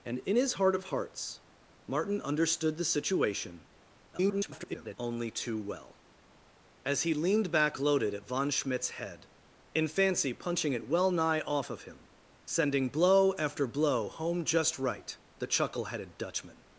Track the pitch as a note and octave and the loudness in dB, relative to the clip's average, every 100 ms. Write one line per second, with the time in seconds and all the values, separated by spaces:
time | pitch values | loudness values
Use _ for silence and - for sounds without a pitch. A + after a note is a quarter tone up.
0 | A2 B2+ - A3+ C4+ - F#3+ F#3 - C3 | -6 -6 0 2 2 4 4 2 -2 -4
1 | G2 - - - - - - - - C3+ | -4 -6 -10 -10 -18 -20 -20 -18 -4 -2
2 | G3 G3+ C#3 D3+ D#3+ - D#3 D#3 E3 D3+ | 0 -2 -2 0 0 2 0 0 0 0
3 | - F#3 A#2 G2 G2 F2 - - - - | 0 2 2 0 -8 -12 -20 -20 -20 -20
4 | - - F#3+ G3 G3 - - E3 A2 G2+ | -12 0 2 2 -4 -8 -8 -8 -8 -6
5 | A#2+ A#2+ A#2 - B2 A2 G2+ E2+ C2 - | -4 -2 -4 -4 -4 -4 -4 -8 -10 -20
6 | - - - - - - - - C3+ C#3 | -20 -20 -20 -20 -20 -20 -20 -8 -2 0
7 | E3+ D3+ E3+ G#3+ F#3+ D#3 D3+ D3 C#3+ C#3+ | 0 0 2 2 4 4 2 4 4 4
8 | G#2+ G2+ - B2+ C#3+ C#3 C#3 B2+ - - | 2 -2 -4 -2 0 0 -2 -2 -2 -6
9 | G#2 E2 - - - - - E3 D#3 - | -10 -12 -18 -20 -20 -20 -6 -2 0 2
10 | F#3+ F#3 C#3 A#2 F3 F3 D3+ B2 A2 E3 | 2 2 -2 -2 -4 -2 0 -2 0 2
11 | F#3+ F3 D#3+ D#3 C#3+ D3 B2 A2+ - - | 2 2 2 0 0 -2 -2 -8 -10 -18
12 | - - - - - - D3 C#3 C3 D3+ | -20 -20 -20 -20 -2 0 2 2 0 2
13 | F3+ G3 F#3+ F#3+ D3+ - C3 C3+ D3+ B2 | 6 6 6 2 -4 0 -2 2 2 2
14 | G2+ - D#3+ F3 D3+ D#3+ D3+ - C3 G2+ | -2 -4 -2 -2 0 2 0 0 -4 -4
15 | - - - - B2 - C#3+ B2 G#2+ A#2 | -10 -16 -18 -10 -2 0 0 -2 -4 -6
16 | F#2 - F#2+ - F#2 - - | -8 -8 -6 -6 -10 -20 -20